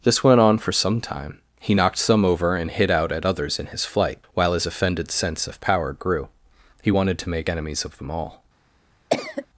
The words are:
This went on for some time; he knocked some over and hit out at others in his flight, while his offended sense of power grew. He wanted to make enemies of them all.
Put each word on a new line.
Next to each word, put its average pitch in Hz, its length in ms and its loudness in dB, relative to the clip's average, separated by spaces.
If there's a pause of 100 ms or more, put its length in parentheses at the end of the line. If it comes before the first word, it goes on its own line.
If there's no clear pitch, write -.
This - 200 2
went 127 160 8
on 107 180 6
for 107 140 -4
some 104 280 0
time; 71 380 -10 (220)
he - 160 0
knocked 92 260 2
some 110 240 4
over 87 320 2
and 82 160 -4
hit 98 180 0
out 82 220 2
at 80 140 -4
others 90 340 -2
in 80 80 -8
his - 160 -8
flight, 82 360 -2 (140)
while 87 200 2
his 85 120 -2
offended 87 460 -2
sense - 340 -4
of - 140 -14
power 85 320 0
grew. 76 380 -4 (520)
He 113 100 2
wanted 95 280 2
to - 140 -8
make 82 200 -4
enemies 78 360 -6
of 76 140 -14
them 67 120 -10
all. 80 340 -8 (1120)